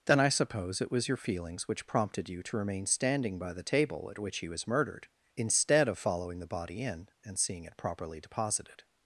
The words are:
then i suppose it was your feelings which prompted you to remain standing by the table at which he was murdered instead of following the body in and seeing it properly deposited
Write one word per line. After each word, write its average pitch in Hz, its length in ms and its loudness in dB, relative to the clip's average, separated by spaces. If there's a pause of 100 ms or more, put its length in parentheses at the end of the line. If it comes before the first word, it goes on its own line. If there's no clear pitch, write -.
then 143 140 8
i 139 100 6
suppose 98 520 0
it 120 100 -2
was 120 160 0
your 131 100 0
feelings 87 500 -4
which - 180 -2
prompted 101 420 0
you 90 160 -6
to - 140 -4
remain 98 300 -2
standing 127 500 2
by 90 160 -6
the 90 100 -8
table 131 460 2
at - 80 -12
which 104 220 -6
he 82 100 -6
was 85 180 -6
murdered 117 420 0 (280)
instead 135 500 6
of 101 120 0
following 87 400 0
the 85 80 -8
body 85 340 -6
in 98 280 -6 (140)
and 95 140 -6
seeing 85 280 -2
it - 120 -14
properly 82 420 -6
deposited - 640 -4 (220)